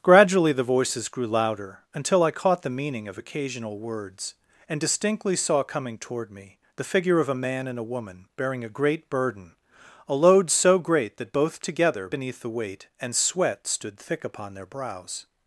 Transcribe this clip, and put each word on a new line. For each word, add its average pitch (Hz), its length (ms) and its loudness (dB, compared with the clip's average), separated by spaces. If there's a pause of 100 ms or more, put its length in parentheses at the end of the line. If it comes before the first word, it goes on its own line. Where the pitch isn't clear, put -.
Gradually 180 480 8
the 131 120 0
voices 127 460 0
grew 123 180 -4
louder, 107 540 -2 (120)
until 175 300 2
I 160 80 2
caught 180 320 0
the 135 80 -4
meaning 127 360 -6
of 95 120 -10
occasional 123 580 -8
words 104 560 -10 (340)
and 151 140 -6
distinctly 202 540 -2
saw 151 280 0
coming 131 340 -6
toward 117 340 -10
me 98 260 -20 (200)
the 135 60 -6
figure 180 360 2
of 135 100 0
a 135 60 -2
man 131 320 -4
and 123 100 -10
a 117 120 -10
woman 101 360 -10 (100)
bearing 131 280 -4
a 113 60 -10
great 147 420 -2
burden, 113 400 -4 (580)
a 143 60 0
load 180 340 8
so 185 300 6
great 147 380 0
that 113 160 -12
both 151 260 0
together 151 500 -2
beneath 131 320 -8
the 123 80 -8
weight 110 400 -8 (100)
and 120 160 -8
sweat 147 520 -2
stood 101 320 -8
thick - 260 -8
upon 101 300 -12
their 95 120 -14
brows. 98 600 -12 (200)